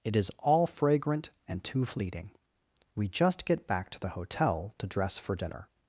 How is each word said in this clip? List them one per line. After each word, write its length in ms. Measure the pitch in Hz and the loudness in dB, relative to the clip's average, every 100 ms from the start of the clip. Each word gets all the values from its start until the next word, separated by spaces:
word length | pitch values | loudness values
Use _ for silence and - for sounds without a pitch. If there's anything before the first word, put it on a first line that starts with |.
It 120 | 113 | 2
is 160 | 107 98 - | 2 2 -2
all 280 | 147 160 170 | 2 4 2
fragrant 600 | - 147 147 147 151 - _ - | 2 4 4 2 -2 -4 _ -8
and 160 | 90 | -6
too 220 | - 131 | -2 -2
fleeting. 480 | 123 - 95 - - _ _ _ _ _ _ - | -2 -2 -4 -6 -12 _ _ _ _ _ _ -4
We 120 | 104 | -2
just 380 | - 180 175 - | 4 2 2 0
get 200 | 170 - | 0 2
back 240 | 92 95 | -2 -2
to 80 | - | -8
the 100 | 92 | -6
hotel 640 | 95 87 - 147 82 101 - | -6 -8 0 0 0 -6 -8
to 80 | 95 | -4
dress 320 | - 98 - | -2 -2 -4
for 180 | - 92 | -4 -4
dinner. 340 | 82 80 - _ | -4 -8 -16 _